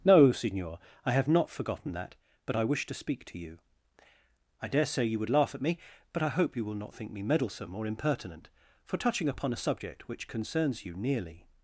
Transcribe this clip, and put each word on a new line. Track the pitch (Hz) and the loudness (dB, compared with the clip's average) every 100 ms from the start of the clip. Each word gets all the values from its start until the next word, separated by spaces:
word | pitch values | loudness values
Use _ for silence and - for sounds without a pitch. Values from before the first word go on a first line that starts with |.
"No, | 185 185 135 | 10 10 10
signor, | 120 107 95 87 85 - - | 8 -2 -2 -6 -10 -16 -6
I | - | 0
have | 131 135 | 2 4
not | 170 - | 4 2
forgotten | - 107 95 98 | -4 -6 -6 -6
that, | 87 92 - _ _ | -8 -8 -14 _ _
but | - 113 | -6 -2
I | |
wish | 113 143 - | 0 -2 -4
to | |
speak | - - 131 - | -8 -6 -8 -8
to | 92 | -12
you. | 82 85 _ _ _ - - _ _ _ _ _ | -12 -14 _ _ _ -20 -20 _ _ _ _ _
I | 110 | -2
dare | 139 135 | 0 0
say | - | 0
you | 117 110 | 0 0
would | 107 | 2
laugh | 143 143 | 2 2
at | 120 | 0
me, | 139 170 - - _ | -4 -4 -10 -20 _
but | 170 | -4
I | 151 | -2
hope | 123 180 123 | 0 0 -2
you | |
will | 107 107 | -6 -6
not | 104 | -10
think | - 107 | -10 -10
me | 101 | -6
meddlesome, | 104 156 120 - 90 95 | 0 0 0 -4 -10 -6
or | 110 | -6
impertinent, | 110 151 135 95 80 - _ _ _ | -2 -2 -2 -6 -14 -20 _ _ _
for | - 180 | -8 -4
touching | 247 - 151 | -2 -2 -4
upon | - 135 | -2 -4
a | 117 | -2
subject | - 131 92 - - | -4 -4 -8 -12 -12
which | 117 - | -12 -8
concerns | 117 107 160 156 120 - | -6 -2 0 0 -2 -8
you | 87 | -6
nearly." | 120 131 85 78 - _ | -2 -2 -4 -12 -20 _